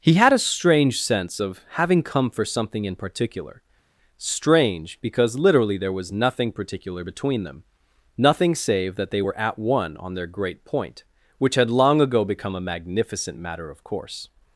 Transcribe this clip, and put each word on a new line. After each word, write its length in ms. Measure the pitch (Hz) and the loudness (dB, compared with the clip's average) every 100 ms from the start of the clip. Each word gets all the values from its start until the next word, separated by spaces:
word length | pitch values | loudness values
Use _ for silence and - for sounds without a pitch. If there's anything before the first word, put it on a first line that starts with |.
He 120 | - | 6
had 180 | 170 247 | 6 6
a 60 | 262 | 4
strange 600 | - - 170 151 143 - | 2 0 4 6 4 0
sense 400 | - 107 87 - | -2 -2 -2 -4
of 220 | 98 92 _ | -4 -6 _
having 300 | - 170 180 | -4 2 2
come 280 | - 139 127 | 2 -2 0
for 160 | - 104 | -2 -4
something 400 | - 107 110 101 | -4 -4 -4 -6
in 100 | 92 | -6
particular; 640 | 95 - 120 95 73 - _ _ _ _ _ _ | -10 -4 -4 -4 -12 -18 _ _ _ _ _ _
strange 800 | - - 143 160 117 85 80 - | -8 -4 4 4 4 -2 -10 -8
because 380 | 113 - 120 123 | -4 0 0 4
literally 400 | 185 147 107 98 | 4 4 2 -2
there 160 | 95 | -4
was 180 | 95 90 | -4 -6
nothing 400 | 98 127 - 117 | -2 0 0 -4
particular 520 | - 98 95 98 90 | -4 -10 -10 -10 -10
between 420 | 87 - 139 123 | -10 -6 -4 -4
them, 180 | 87 69 _ _ _ _ _ - | -6 -12 _ _ _ _ _ 2
nothing 380 | 135 156 175 160 | 4 4 2 0
save 400 | - 98 92 95 | 0 0 -2 -4
that 160 | 95 | -4
they 100 | 101 | -2
were 160 | 95 - | -2 -2
at 220 | 110 - | -6 -4
one 360 | 110 131 85 76 | -2 0 -2 -8
on 160 | 92 | -10
their 120 | 92 87 | -8 -8
great 380 | 87 95 85 | -6 -6 -6
point, 400 | _ 143 80 - _ _ _ _ | _ -6 -6 -12 _ _ _ _
which 180 | 135 | 0
had 140 | 131 120 | 2 2
long 320 | 120 135 151 | 4 4 6
ago 240 | 139 120 | 4 2
become 300 | 101 98 101 | 0 -4 -6
a 80 | 92 | -6
magnificent 760 | 90 85 85 98 113 101 - 82 | -6 -8 -4 -2 -2 -4 -8 -10
matter 300 | 85 82 80 | -12 -10 -12
of 160 | - | -16
course. 460 | - 101 - - - _ _ | -10 -10 -10 -16 -18 _ _